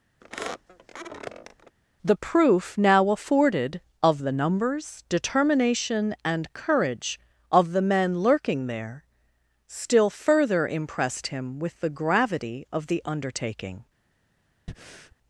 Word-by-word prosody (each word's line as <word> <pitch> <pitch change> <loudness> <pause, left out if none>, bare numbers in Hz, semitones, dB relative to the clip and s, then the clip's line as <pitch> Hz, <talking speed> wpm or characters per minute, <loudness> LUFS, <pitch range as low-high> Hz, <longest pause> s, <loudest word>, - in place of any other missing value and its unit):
The 210 -2 +3
proof 250 - +2
now 195 0 +6
afforded 210 - +1 0.2
of 155 -3 +4
the 135 -1 -3
numbers, 195 - -2
determination, 240 - +1
and 160 -1 -3
courage 255 - -1 0.3
of 170 -2 +5
the 190 0 +1
men 190 -2 +1
lurking 225 - +1
there 115 +4 -9 0.6
still 215 - +2
further 230 - +2
impressed 155 -5 -4
him 130 -1 -8
with 170 +1 -7
the 165 -2 -2
gravity 155 - -1
of 155 -1 -5
the 170 0 -3
undertaking. 120 -9 -7
175 Hz, 100 wpm, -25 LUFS, 140-220 Hz, 0.6 s, now